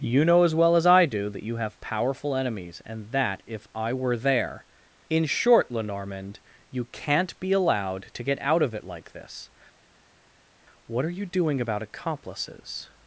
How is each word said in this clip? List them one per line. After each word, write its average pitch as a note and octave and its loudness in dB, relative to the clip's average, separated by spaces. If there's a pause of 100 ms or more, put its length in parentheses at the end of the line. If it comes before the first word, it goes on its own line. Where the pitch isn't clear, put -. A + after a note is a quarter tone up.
You B2+ 4
know F3 6
as E3 4
well E3+ 6
as E3+ 4
I F3+ 8
do G#2 -2
that G2+ -8
you A2+ -4
have A2+ -6
powerful C3 -2
enemies... G#2+ -4
and A2 -8
that, A#2 -2
if A2 -10
I A2+ -2
were B2+ 0
there... A2+ 0 (460)
In D#3+ 2
short, - 4
Lenormand, G2 -4 (320)
you B2 -4
can't E3+ -2
be F#3 -4
allowed G#2 0
to - -8
get C#3 -2
out D#3 2
of A#2 -2
it G#2+ -8
like E2+ -12
this. - -16 (1400)
What A#2+ -2
are E3 -2
you F3+ -6
doing E3 0
about A2 -2
accomplices? - -10 (200)